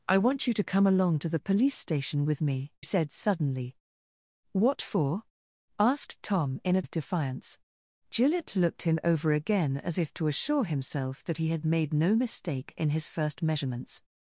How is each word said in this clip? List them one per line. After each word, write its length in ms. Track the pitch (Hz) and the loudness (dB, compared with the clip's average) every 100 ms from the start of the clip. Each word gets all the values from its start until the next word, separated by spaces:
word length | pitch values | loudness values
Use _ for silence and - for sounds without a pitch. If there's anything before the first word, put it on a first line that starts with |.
| - | 4
"I 100 | 196 | 4
want 300 | 220 277 - | 4 2 0
you 60 | |
to 100 | 220 | 0
come 240 | - 190 196 | 0 4 4
along 320 | 190 180 156 | 4 2 2
to 100 | 165 | 0
the 100 | 160 | -2
police 360 | - 196 269 | 0 2 2
station 500 | - - 147 - 143 | 2 0 -2 0 0
with 160 | 143 151 | 0 0
me," 300 | 147 135 139 _ | 0 -2 -6 _
said 300 | - 185 156 | -2 0 0
suddenly. 640 | - 214 170 143 131 123 _ _ _ _ _ _ _ _ | 0 0 0 0 -2 -8 _ _ _ _ _ _ _ _
"What 300 | 190 233 294 | 2 2 0
for?" 420 | - 196 139 185 - _ _ _ _ - | -2 0 0 -2 -8 _ _ _ _ 0
asked 420 | 220 285 - - | 2 2 -4 -10
Tom 380 | - 196 139 131 | -2 -2 0 -2
in 120 | 185 | 0
a 60 | 185 | 0
of 100 | 180 | 0
defiance. 680 | 160 - 175 139 127 - - _ _ _ _ _ | -6 -4 -2 -2 -4 -8 -10 _ _ _ _ _
Gillett 460 | - 269 349 - 196 | 0 2 2 -2 0
looked 260 | 170 - | 0 0
him 160 | 170 160 | 0 2
over 280 | 170 165 156 | 2 2 2
again 440 | 151 151 208 147 135 | 0 0 0 0 -2
as 220 | - 160 | -2 -2
if 160 | 160 | -2
to 120 | - 156 | -2 -2
assure 380 | 147 - 294 | 0 0 0
himself 580 | 180 147 131 147 131 135 | 0 -2 -2 -2 -4 -6
that 120 | - 160 | -6 -2
he 120 | 160 | -2
had 160 | 160 | 0
made 280 | 156 165 151 | 0 0 2
no 220 | 151 165 226 | 2 2 2
mistake 560 | 247 - - 131 - - | 0 -4 -4 -6 -6 -4
in 140 | 156 | -2
his 180 | 156 - | 0 -2
first 340 | - 151 - | -2 -4 -2
measurements. 600 | 156 156 131 120 - - _ _ | -2 0 -2 -4 -4 -8 _ _